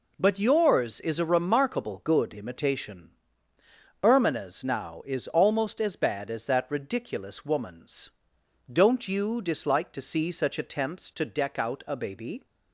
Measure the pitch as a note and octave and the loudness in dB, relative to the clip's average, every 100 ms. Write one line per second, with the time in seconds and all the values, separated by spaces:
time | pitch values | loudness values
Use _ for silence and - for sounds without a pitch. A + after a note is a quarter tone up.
0 | _ - G3 G3 G#3+ D4+ E4 D3+ A#2+ - | _ 0 0 2 4 6 6 4 2 -2
1 | E3 D3+ D#3+ E3+ F3 A#3 C4+ - A2 F#2+ | -2 0 2 2 4 2 2 -2 -6 -6
2 | - D#3+ A2 G#2+ G#2+ B2 C#3+ C3+ - F#2 | 2 2 2 -6 -10 -2 -2 -2 -6 -12
3 | E2 _ _ _ _ _ _ - _ _ | -18 _ _ _ _ _ _ -20 _ _
4 | G#3+ C4 G3+ A#2+ F#2+ - C3 A#2 F2 E2 | 4 6 4 0 -6 -6 -2 -4 -4 -12
5 | B2+ C3 - E3 G3+ A3 G#3+ - G#3+ - | -6 -4 0 4 4 4 -2 -2 -4 0
6 | B2+ G2+ G#2 A2+ - B2+ - C#3+ C#3 A#3+ | -2 -2 -6 -6 0 0 0 -6 -2 -4
7 | A#3+ A#2 G2 - C#3 D3+ G2+ E2+ C2+ - | -4 -8 -6 -10 -2 -2 -2 -12 -10 -8
8 | - _ _ _ _ _ - B2 G#3 B3+ | -8 _ _ _ _ _ -4 4 4 4
9 | - G3 G#3 A#3 E3+ D3+ D3+ C#3 F3+ - | -2 -2 -2 -4 -2 -2 0 0 0 -6
10 | - D#3+ D#3+ E3+ C#3+ - D3 - C3+ F3+ | -2 0 -2 0 -2 -2 -6 -4 -4 -4
11 | - - C3+ C#3+ C#3 - A#2 C3+ - C3+ | -8 -4 -4 -2 -4 -2 -4 -4 -8 -6
12 | A2 F#2 A2+ A#3 _ _ _ | -6 -8 -10 -10 _ _ _